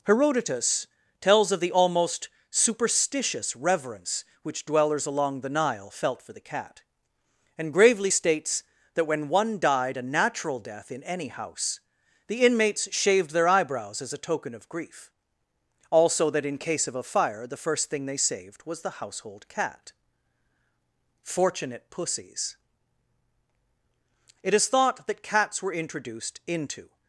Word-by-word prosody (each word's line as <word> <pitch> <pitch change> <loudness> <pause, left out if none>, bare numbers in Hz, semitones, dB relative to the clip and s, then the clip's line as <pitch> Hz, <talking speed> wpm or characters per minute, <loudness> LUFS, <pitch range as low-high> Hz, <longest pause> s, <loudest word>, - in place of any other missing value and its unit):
Herodotus 285 - +3 0.3
tells 200 +1 +6
of 195 - +1
the 175 0 -1
almost 180 - +2 0.2
superstitious 230 - +2
reverence 130 - -2 0.2
which 155 - -7
dwellers 150 -1 +2
along 140 -2 -2
the 135 - -7
Nile 135 -9 -1
felt 105 - -4
for - - -18
the - - -19
cat, - - -10 0.8
and 160 -2 -6
gravely 200 +1 +7
states 160 -4 +2 0.3
that 165 -1 0
when 150 -2 -2
one 210 +3 +1
died 130 -2 +1
a - - -5
natural 150 - 0
death 105 -1 -14
in 135 - -11
any 180 0 -6
house, - - -5 0.5
the 215 +5 -5
inmates 220 -5 +4
shaved 190 -6 +3
their 170 +1 +3
eyebrows 140 - +2
as 135 +1 -7
a - - -7
token 155 -8 -5
of 105 - -20
grief; - - -11 0.8
also, 165 -1 +5
that 150 -1 -1
in 140 -1 -4
case 160 0 0
of - - -9
a 125 - -5
fire 110 +3 -1
the - - -11
first 155 -3 -1
thing 140 -3 -5
they 135 +1 -7
saved 100 -2 -1
was 165 0 -9
the - - -8
household - - -12
cat. - - -6 1.3
Fortunate 180 -9 -2
pussies! - - -4 1.9
It 190 +2 -1
is 210 - +6
thought 260 -1 +2
that 210 -1 -5
cats 210 -1 +1
were 195 - -4
introduced 145 -9 -7
into 165 -5 -6
160 Hz, 145 wpm, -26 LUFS, 140-200 Hz, 1.9 s, gravely